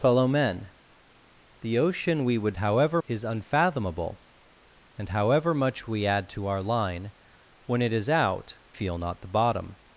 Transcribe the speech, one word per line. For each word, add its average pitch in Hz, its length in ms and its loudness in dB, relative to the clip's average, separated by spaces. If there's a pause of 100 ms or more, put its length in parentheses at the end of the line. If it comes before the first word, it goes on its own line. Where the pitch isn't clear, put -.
Fellow 127 260 6
men; 120 380 0 (920)
the 113 180 -2
ocean 160 480 0
we 123 100 2
would 104 220 0
however 123 520 2
is 113 160 -4
unfathomable; 110 960 -2 (800)
and 98 100 -8
however 127 460 2
much 131 340 -2
we 107 180 -2
add 101 220 2
to 101 180 -8
our 98 160 -2
line, 101 480 -2 (580)
when 123 140 2
it 117 120 0
is 110 160 0
out, 135 480 0 (140)
feel 90 260 -4
not 85 240 -6
the 95 60 -16
bottom. 95 480 0 (220)